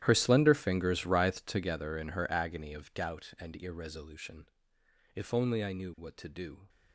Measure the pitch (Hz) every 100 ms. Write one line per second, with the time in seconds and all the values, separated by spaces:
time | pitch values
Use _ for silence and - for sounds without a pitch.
0 | - 117 - 127 151 143 - 92 90 90
1 | 85 90 92 - - 101 87 78 78 80
2 | 78 90 87 85 82 82 76 76 76 -
3 | 85 82 - - 82 78 90 85 80 78
4 | 76 78 - 78 - _ _ _ _ _
5 | _ - 104 120 123 113 101 92 92 82
6 | 82 - 80 73 82 71 98 _ _